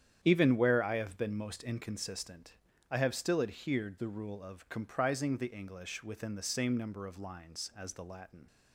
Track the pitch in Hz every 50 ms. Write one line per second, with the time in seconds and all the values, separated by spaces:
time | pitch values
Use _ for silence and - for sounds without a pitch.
0 | _ _ _ _ _ 165 180 170 165 135 127 110 123 123 123 120 104 101 113 113
1 | 110 104 92 - 117 107 104 107 107 107 101 - - 120 117 117 - 110 107 101
2 | - - 98 - - - 90 85 85 - - _ _ _ _ _ _ _ 127 123
3 | 135 127 - - - - 175 160 127 104 95 - - 156 143 120 107 101 95 -
4 | 117 110 101 107 107 104 101 101 92 95 95 90 - _ - 113 107 - - -
5 | 127 131 143 131 143 143 135 120 127 120 107 104 98 92 95 90 90 - - -
6 | - 107 107 - - 110 104 98 95 - - 127 123 123 123 117 113 107 101 101
7 | 98 95 90 95 98 95 92 87 82 82 80 - - - - 104 95 92 - -
8 | 90 87 92 92 92 - - 85 69 - _ _ _ _